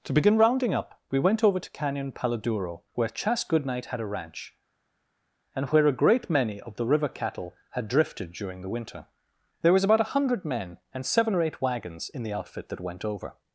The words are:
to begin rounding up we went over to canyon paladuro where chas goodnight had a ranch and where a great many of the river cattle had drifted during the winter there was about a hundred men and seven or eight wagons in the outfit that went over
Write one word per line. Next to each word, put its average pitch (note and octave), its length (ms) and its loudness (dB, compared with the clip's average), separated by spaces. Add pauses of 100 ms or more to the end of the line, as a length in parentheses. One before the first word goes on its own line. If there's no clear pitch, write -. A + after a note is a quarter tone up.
to - 80 -4
begin F#3 240 4
rounding A#3 360 4
up - 260 -4 (120)
we C3+ 80 2
went G3 240 4
over F#3+ 160 4
to - 100 -8
canyon C#3 420 -4
paladuro G#2+ 720 -2 (120)
where A2+ 160 0
chas - 340 -2
goodnight C3+ 440 0
had - 120 -4
a A2 60 -2
ranch F#2 500 -8 (1000)
and C#3 140 -4
where D3+ 180 4
a C#3+ 60 4
great F#3 360 2
many A#2 300 0
of A2 160 -12
the A#2+ 100 -4
river D3 220 2
cattle G2 460 -6 (180)
had A2+ 160 -4
drifted G#2+ 460 0
during F#2 300 -8
the F#2 60 -6
winter A2 380 -8 (540)
there E3+ 120 6
was F#3+ 120 4
about G#3+ 160 4
a - 120 -2
hundred B3+ 320 0
men G2+ 340 -4 (140)
and C3 140 -6
seven A3 300 2
or F3 80 2
eight D#3+ 180 -4
wagons A2+ 480 -4
in B2+ 140 -6
the A2 100 -4
outfit G2 360 -8
that G#2 120 -6
went F#2 240 -6
over G#2 300 -6 (200)